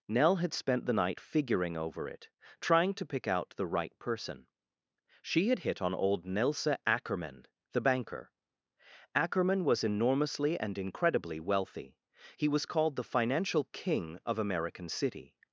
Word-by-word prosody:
Nell 150 - +5
had 175 -1 -1
spent 125 -2 0
the 125 - +2
night 95 -4 +1
figuring 95 - 0
over 80 0 -5
it, - - -13 0.3
trying 170 +3 +5
to 190 - -5
pick 135 -4 -5
out 90 -1 0
the - - -1
right - - -3
person. - - -5 0.7
She 180 +8 +2
had 255 - +3
hit - - -3
on 90 0 0
old 95 -1 +1
"Nelse" 130 +10 +1
Ackerman, 80 - -1 0.3
the - - +1
banker. 130 -3 0 0.8
Ackerman 185 +2 +3
was 115 - +3
enormously 135 +8 +2
and 100 -2 -4
incredibly 95 - 0
wealthy; 95 -7 -2 0.4
he 150 - +2
was 150 +1 +1
called 155 -3 +1
the 125 - -2
financial 140 +6 +1
king 90 - -3
of 115 -1 -2
American 90 -4 -2
City. - - -4
125 Hz, 150 wpm, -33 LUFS, 95-155 Hz, 0.8 s, Nell